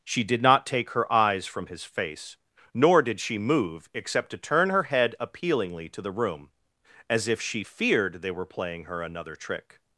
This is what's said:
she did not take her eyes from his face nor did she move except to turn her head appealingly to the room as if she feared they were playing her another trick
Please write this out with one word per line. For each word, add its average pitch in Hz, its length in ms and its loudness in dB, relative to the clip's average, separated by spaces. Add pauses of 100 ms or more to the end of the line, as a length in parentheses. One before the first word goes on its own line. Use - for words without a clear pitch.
she - 200 -2
did 117 180 2
not 131 240 8
take 123 260 -2
her 120 200 0
eyes 104 340 4
from 92 220 -8
his 87 160 -12
face - 540 -8 (360)
nor 156 280 6
did 117 180 -2
she - 180 -4
move 104 560 -2
except 120 380 -4
to 113 60 -10
turn 170 320 0
her 190 140 2
head 127 360 0
appealingly 98 680 -4
to - 120 -12
the 98 100 -6
room 92 380 -4 (640)
as 113 160 2
if 113 140 0
she - 240 -4
feared 104 580 0
they 95 100 -4
were 90 140 -6
playing 85 400 -6
her 85 160 -6
another 82 340 -8
trick - 440 -10 (180)